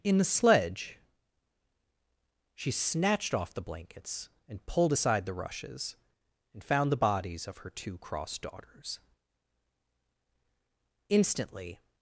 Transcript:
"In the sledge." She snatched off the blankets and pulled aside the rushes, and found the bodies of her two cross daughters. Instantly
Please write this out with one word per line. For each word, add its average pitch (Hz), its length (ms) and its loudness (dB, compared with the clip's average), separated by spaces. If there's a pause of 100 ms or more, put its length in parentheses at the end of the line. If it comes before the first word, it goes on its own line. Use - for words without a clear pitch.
"In 196 140 6
the 190 80 6
sledge." 107 720 4 (1600)
She - 160 -4
snatched 190 640 0
off 95 200 -2
the - 80 -6
blankets - 680 -10 (180)
and 104 180 -12
pulled 170 280 2
aside 110 340 2
the 95 80 -6
rushes, - 640 -10 (560)
and 104 100 -16
found 143 280 2
the 135 60 2
bodies 95 500 0
of - 100 -14
her - 120 -14
two - 300 -10
cross - 380 -8
daughters. - 640 -12 (2000)
Instantly 101 680 0 (220)